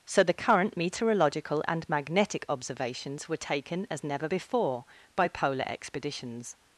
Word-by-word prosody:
So 195 - +6
the 180 -1 +3
current 215 0 +4
meteorological 170 -5 +2
and 165 0 -1
magnetic 160 +7 +1
observations 135 +2 -5
were 160 - -1
taken 170 +7 -3
as 160 -3 -6
never 150 +1 -2
before 165 - 0 0.3
by 185 -2 +5
Polar 135 -5 0
expeditions. 125 -5 -7
155 Hz, 135 wpm, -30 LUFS, 140-180 Hz, 0.3 s, So